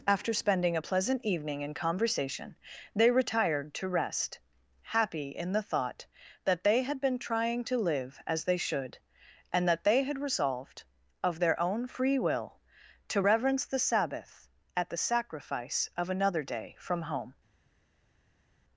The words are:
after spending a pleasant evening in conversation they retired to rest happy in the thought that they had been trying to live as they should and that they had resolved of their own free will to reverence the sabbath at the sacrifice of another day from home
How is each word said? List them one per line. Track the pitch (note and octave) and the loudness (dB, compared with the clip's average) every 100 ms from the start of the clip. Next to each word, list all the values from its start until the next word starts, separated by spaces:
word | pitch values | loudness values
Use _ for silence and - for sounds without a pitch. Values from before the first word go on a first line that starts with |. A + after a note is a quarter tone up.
| - | 2
after | G3+ - | 2 2
spending | A3 - F#3 F3 | 0 2 2 2
a | E3 | 0
pleasant | - F#3 G3 C4 | 0 0 0 0
evening | G#3+ E3+ D3+ C#3+ | 0 -2 -2 -4
in | D3 | -6
conversation | D3+ E3 F#3 A3+ - C#3 - C#3+ - - - - | -2 -2 0 0 0 -2 -4 -10 -14 -18 -18 -8
they | G3+ A#3 | 4 4
retired | B3 B3+ A3+ F#3+ D3 D3 | 4 2 2 2 0 -2
to | - F#3+ | -6 -2
rest | F3 B2+ - - - _ _ _ _ | 0 0 -4 -6 -10 _ _ _ _
happy | - A3+ G#3+ D#3 C#3 | -2 0 0 -2 -6
in | - F3 | -6 -2
the | G3+ | -2
thought | G#3 D3 B2+ - - - - - | 0 0 0 -6 -18 -20 -20 -4
that | - F3+ | -2 0
they | - A#3 | 2 2
had | B3 C#4 | 0 0
been | C#4 B3 | 0 0
trying | - A3+ A#3 A#3+ | -2 0 0 -2
to | A#3 B3+ | -2 0
live | F#3 C#3+ B2+ - - | 2 0 -2 -8 -4
as | D#3+ | -2
they | - F3+ | 0 0
should | - D3 C3 - _ _ - - _ | 0 -4 -4 -12 _ _ -20 -20 _
and | F#3 F3 | 2 2
that | E3 | 4
they | G3+ B3 | 4 4
had | C4+ C4+ | 2 -2
resolved | C#4 - C#3+ B2+ C3 - - _ _ _ | -4 0 0 0 -8 -18 -20 _ _ _
of | F#3 E3 | -2 2
their | E3+ - | 2 2
own | F3 G#3+ B3 | 0 0 -4
free | - C4 C#4 | -2 0 2
will | F3 B2+ A2 - _ - - - _ | 2 0 -2 -12 _ -20 -20 -20 _
to | G3+ | 2
reverence | G3 A3 B3+ C4+ - | 4 4 4 0 -2
the | C4 | -2
sabbath | - A3 D#3+ C3 - - - _ _ | 2 2 0 -4 -10 -20 -20 _ _
at | - F3 | -4 -2
the | E3+ | -4
sacrifice | - A#3+ A3+ D3+ - C3 A#2+ - - - | 0 0 -2 -10 -6 -6 -4 -4 -4 -4
of | F3 | -2
another | F#3 G3 F3 | 0 2 0
day | C3+ A#2+ F#2+ - | -2 -6 -6 -14
from | - F3 | -4 -4
home | D#3 C#3 A2+ - _ _ _ _ _ _ _ _ _ _ _ _ _ | -2 -4 -6 -14 _ _ _ _ _ _ _ _ _ _ _ _ _